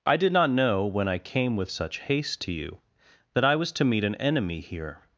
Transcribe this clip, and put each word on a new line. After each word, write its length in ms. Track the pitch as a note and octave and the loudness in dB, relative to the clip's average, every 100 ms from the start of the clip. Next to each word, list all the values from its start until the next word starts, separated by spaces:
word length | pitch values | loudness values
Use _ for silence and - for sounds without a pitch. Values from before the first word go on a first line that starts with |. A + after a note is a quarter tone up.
"I 120 | - D#3 | 2 2
did 160 | F#3 | 4
not 160 | F3+ D#3 | 4 4
know, 360 | B2+ C3 G2 | 4 4 2
when 220 | G2+ G2+ G2 | 0 0 0
I 100 | F2+ | -2
came 380 | - C3 B2+ | -2 -2 0
with 160 | G#2+ F2+ | -2 -4
such 300 | - E2 - | -4 -6 -8
haste 420 | - C#3+ D3 - | -4 -4 -4 -8
to 100 | - | -6
you, 260 | E2 D2+ - _ _ _ _ _ | -6 -8 -12 _ _ _ _ _
that 100 | B2 | 0
I 120 | C3 | 2
was 160 | D3+ E3 | 0 -2
to 120 | - | 0
meet 200 | C3+ A2 | 2 2
an 100 | G#2 | 0
enemy 460 | G#2+ C#3 D3+ F#2 E2 | 0 -2 0 -2 -6
here." 380 | - E2+ D#2 D2 _ | -8 -8 -8 -12 _